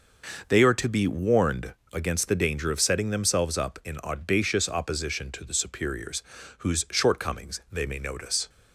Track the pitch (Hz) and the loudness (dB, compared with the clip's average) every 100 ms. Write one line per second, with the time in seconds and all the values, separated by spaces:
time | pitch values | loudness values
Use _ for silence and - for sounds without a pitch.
0 | _ _ - - - 104 127 120 123 107 | _ _ -14 -14 4 8 8 6 2 2
1 | 95 82 95 117 85 64 60 - _ 85 | 2 2 4 6 6 0 -6 -14 _ -6
2 | 85 85 - 95 85 76 78 73 - 90 | -2 -2 0 0 2 0 -2 0 0 2
3 | 107 104 104 95 85 80 67 - 85 76 | 0 0 0 2 0 -2 -4 -6 -10 -10
4 | 78 71 80 98 104 101 - 82 80 76 | -8 -8 0 2 2 0 0 -2 -2 -4
5 | 78 - 69 - - - 73 - 76 62 | -4 -6 -8 -12 -4 -4 -4 -6 -6 -4
6 | 52 - - - - - 92 82 - - | -8 -10 -12 -20 -20 -4 -2 -2 -2 2
7 | 123 - - 62 - - _ 87 71 67 | 4 4 -2 -6 -8 -12 _ -6 -4 -4
8 | 69 67 - - - _ _ | -8 -8 -4 -4 -4 _ _